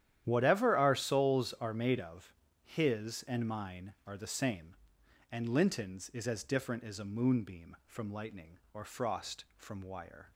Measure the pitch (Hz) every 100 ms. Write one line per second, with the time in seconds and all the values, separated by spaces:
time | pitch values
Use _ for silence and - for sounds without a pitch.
0 | _ _ - 120 131 202 240 135 139 127
1 | - 139 135 135 117 - 117 110 123 123
2 | 85 85 - _ _ _ - - 151 107
3 | 110 - - 120 113 110 98 90 95 -
4 | - 101 104 - 131 92 80 - - _
5 | _ _ _ 117 117 127 190 - 98 95
6 | - 120 117 107 - 135 - 113 113 101
7 | 101 107 127 127 101 87 82 - _ -
8 | 107 104 110 98 80 87 _ 107 104 -
9 | 117 95 - - - _ - 104 92 92
10 | 82 69 -